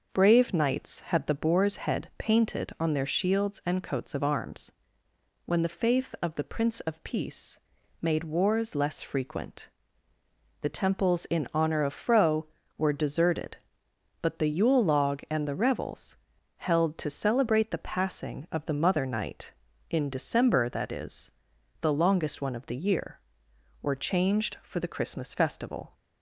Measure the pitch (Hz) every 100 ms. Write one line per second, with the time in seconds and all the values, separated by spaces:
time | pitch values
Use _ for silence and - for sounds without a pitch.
0 | _ - 196 240 247 170 143 - - -
1 | - 165 147 147 160 175 202 - - 131
2 | - _ - 226 226 - - - 165 143
3 | 139 - 180 196 202 - - 185 - 131
4 | - 139 147 139 - - - _ _ _
5 | _ _ _ _ - 170 165 - 233 254
6 | 254 - 170 - 170 - 233 - - -
7 | - 214 - - - - _ _ _ _
8 | 165 156 160 160 196 220 226 143 143 -
9 | - 135 131 - 60 - - _ _ _
10 | _ _ _ _ _ _ 143 - 190 190
11 | 185 175 - 165 143 156 160 156 143 -
12 | - 233 165 156 - _ _ - 151 143
13 | 147 156 175 151 50 - _ _ _ _
14 | _ _ 165 - 151 156 233 269 190 147
15 | 143 143 - 156 147 143 247 240 53 -
16 | - - _ _ _ _ - 170 165 156
17 | 165 - 208 247 247 220 220 165 - -
18 | 185 - 127 117 151 160 - 147 170 170
19 | 131 117 80 - - _ _ _ _ 165
20 | 143 135 - 226 254 151 120 113 117 76
21 | 76 - - _ _ _ _ _ 156 147
22 | 175 190 151 - 139 123 - 123 185 190
23 | - - _ _ _ _ _ _ - 135
24 | - 180 185 208 - - - 175 170 -
25 | 120 - 127 - 160 - - - - _
26 | _ _